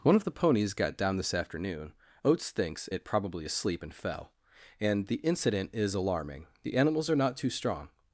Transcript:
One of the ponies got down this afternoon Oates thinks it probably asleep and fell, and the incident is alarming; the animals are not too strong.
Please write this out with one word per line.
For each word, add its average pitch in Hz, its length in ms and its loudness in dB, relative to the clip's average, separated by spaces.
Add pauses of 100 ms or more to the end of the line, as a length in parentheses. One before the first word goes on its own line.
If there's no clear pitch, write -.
One 170 120 8
of 214 80 4
the - 80 -4
ponies 107 420 4
got 78 240 -2
down 95 200 2
this 92 160 -2
afternoon 82 600 -4 (300)
Oates - 280 2
thinks 85 400 -4
it 92 140 -4
probably 87 420 -2
asleep 87 360 -2
and 80 140 -10
fell, - 380 -8 (480)
and 104 260 2
the 117 100 0
incident 113 560 0
is 104 220 0
alarming; 80 520 -2 (160)
the - 140 -4
animals 156 320 2
are 165 60 2
not 135 220 2
too 135 120 -2
strong. 85 420 -4 (220)